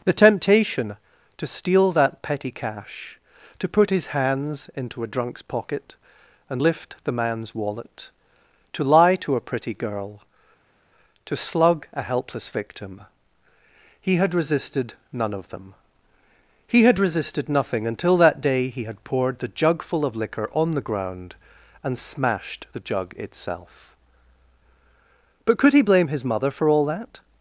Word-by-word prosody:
The 185 - +3
temptation 200 - +5 0.4
to - - -7
steal 190 +1 +3
that 145 -5 +2
petty 140 -4 -5
cash, 105 -3 -10 0.4
to 185 - -3
put 205 +2 +3
his 190 -3 0
hands 140 +1 -2
into 125 -3 -7
a - - -6
drunk's 120 +2 -5
pocket - - -7 0.5
and 130 0 -4
lift 165 +3 -1
the - - -1
man's 115 -2 -4
wallet, 105 +1 -8 0.6
to - - -3
lie 165 +6 +7
to 140 -6 -2
a 120 - -1
pretty 120 -1 -6
girl, 105 -2 -8 1.1
to - - -4
slug 165 -2 +2
a - - -4
helpless 125 0 -4
victim 95 -1 -9 1.0
he 190 -1 +1
had 185 0 +1
resisted 145 -6 -1 0.2
none 110 -3 -2
of 95 -5 -9
them. 95 +1 -15 1.0
He 240 0 +6
had 240 -1 +7
resisted 165 -6 0
nothing 135 -6 -1
until 175 +11 +2
that 160 -5 +6
day 130 -3 +1
he 125 -2 -7
had 110 -1 -12
poured 130 -1 -2
the 125 - -6
jugful 160 +1 0
of 135 -5 -2
liquor 110 -1 -5
on 160 +1 0
the 140 - -2
ground 90 -4 -7 0.5
and - - -4
smashed - - 0
the - - -9
jug - - -5
itself. - - -8 1.5
But 230 - +3
could 285 +1 +7
he 285 0 +8
blame 185 - +5
his 145 -2 -4
mother 130 +3 -1
for 155 +3 -1
all 150 -1 +5
that? 160 +10 -7
135 Hz, 150 wpm, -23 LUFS, 115-170 Hz, 1.5 s, he